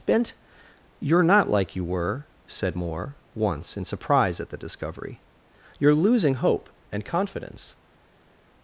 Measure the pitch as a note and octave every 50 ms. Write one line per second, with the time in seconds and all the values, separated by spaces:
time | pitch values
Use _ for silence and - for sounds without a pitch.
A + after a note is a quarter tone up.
0 | _ - G#3 A3+ A#3+ - - _ _ _ - - - - - _ _ _ _ _
1 | - C#3 D#3+ F3 F3 E3 F#3+ G#3 - - - G2+ G2 - - F#2+ F2+ E2+ F2+ F2+
2 | E2+ F#2 A2 C#3+ D3 _ _ _ _ - - - - F#2 E2+ F2+ F2 E2+ D#2+ D#2+
3 | - C#3 C#3 - _ _ _ G#2+ G#2+ G2 D#2+ D2 F2+ - - G2+ F#2 - - -
4 | - - C#3+ C3+ A2+ F#2+ F2 - E2 - - E2 - D#2 - - D#2 D#2 - -
5 | - - - - _ _ _ _ _ _ _ _ - - - - C#3+ D3 D3 D#3
6 | E3+ A3 B3 A#3 F#3 C#3+ C3 A#2+ D#3 E3+ G2+ - - - _ _ _ _ - G2+
7 | - - - F3 G#3 - - - - - - - - - - _ _ _ _ _
8 | _ _ _ _ _ _ _ _ _ _ _ _